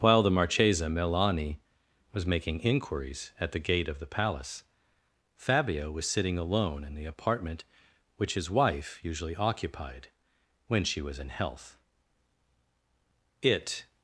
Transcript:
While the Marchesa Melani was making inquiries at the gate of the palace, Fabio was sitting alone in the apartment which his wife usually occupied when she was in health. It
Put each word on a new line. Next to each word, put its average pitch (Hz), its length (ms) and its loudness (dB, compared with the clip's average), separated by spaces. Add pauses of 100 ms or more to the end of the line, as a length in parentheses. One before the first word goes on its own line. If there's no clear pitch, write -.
While 113 220 8
the 98 80 6
Marchesa 90 540 4
Melani 85 720 0 (540)
was 95 140 -4
making 82 360 -2
inquiries 78 800 -2
at 82 140 -2
the 82 80 -4
gate 85 300 0
of 73 100 -8
the - 60 -10
palace, - 580 -6 (720)
Fabio 101 540 0
was 80 200 -6
sitting 92 280 0
alone 85 460 0
in 73 100 -10
the 76 100 -10
apartment 80 640 -4 (500)
which 101 180 -2
his 85 160 -4
wife 95 520 0
usually 82 340 -6
occupied 80 720 -4 (600)
when 101 180 2
she - 160 -4
was 69 180 -8
in 69 80 -8
health. - 480 -8 (1700)
It - 420 0 (200)